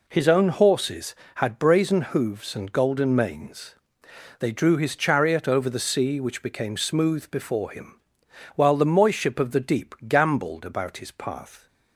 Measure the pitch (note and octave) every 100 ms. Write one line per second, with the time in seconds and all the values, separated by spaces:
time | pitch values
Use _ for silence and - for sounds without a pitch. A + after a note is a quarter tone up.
0 | _ F3 D3 F3 G3 - G#3 F3 - E2+
1 | - - - - B2+ A2+ D3+ F3+ F#3+ G3
2 | C#3 D#3 A2+ G#2 - A2+ G2 - C3 C3+
3 | C3+ B2+ G#2+ D2+ - - - _ _ _
4 | - - - - A#2+ A2 B2+ D#3+ D3 -
5 | - C#3+ D#3 D#3+ - C3+ C3 A#2+ - -
6 | C3 C#3+ B2+ - - - A2 G#2+ - D#3
7 | D#3+ D#3 - C#3 - A2+ F#2 - - _
8 | _ _ _ - - - C#3+ D3 D3+ F3
9 | G#3+ - C#3+ A#2+ B2+ C#3 C#3 C3+ - -
10 | A2+ C#3+ D#3 C#3+ E2+ D#2+ F2+ F2+ F2+ -
11 | F#2 - - D2 - - _ _ _